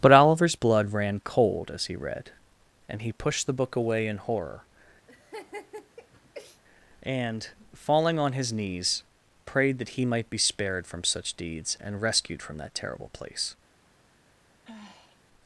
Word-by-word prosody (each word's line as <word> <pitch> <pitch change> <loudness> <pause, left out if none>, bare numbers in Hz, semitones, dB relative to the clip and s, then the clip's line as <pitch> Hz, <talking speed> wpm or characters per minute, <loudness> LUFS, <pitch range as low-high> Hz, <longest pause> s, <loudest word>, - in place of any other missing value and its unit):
But 135 - +10
Oliver's 160 +4 +10
blood 110 -5 +3
ran 100 -1 -1
cold - - +2
as - - -2
he - - -7
read, - - -9 0.6
and 105 - -9
he 115 -1 -5
pushed 150 +5 -1
the 140 - -1
book 130 -1 -3
away 115 -2 0
in 105 - -4
horror, 95 - -5 2.4
and, 120 -4 -4 0.4
falling 160 +2 +4
on 145 -2 +1
his 130 -3 -2
knees, 95 -4 -1 0.4
prayed 135 -1 +2
that 115 -5 -7
he 130 - -2
might 115 -2 -1
be 110 - -7
spared 95 -2 +1
from 85 +1 -12
such - - 0
deeds 80 -2 -5
and 100 +1 -9
rescued 110 -1 +1
from 75 - -12
that 70 - -13
terrible - - -7
place. - - -6
115 Hz, 140 wpm, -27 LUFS, 100-135 Hz, 2.4 s, But